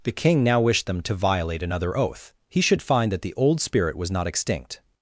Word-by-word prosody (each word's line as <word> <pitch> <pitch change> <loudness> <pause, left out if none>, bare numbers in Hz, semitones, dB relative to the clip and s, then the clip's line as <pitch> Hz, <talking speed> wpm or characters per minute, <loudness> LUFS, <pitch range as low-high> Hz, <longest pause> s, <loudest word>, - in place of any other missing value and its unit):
The 120 - -2
King 160 +1 +3
now 120 0 +4
wished 115 0 +2
them 90 -2 -4
to 110 - -3
violate 90 -4 -1
another 90 0 -3
oath. - - -3
He 180 - 0
should 195 +1 +4
find 115 -4 +1
that 95 - -4
the - - -8
old 145 +5 +2
spirit 85 - 0
was 90 +1 -5
not 90 -2 -2
extinct. 85 - -3
95 Hz, 225 wpm, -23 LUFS, 90-120 Hz, -, now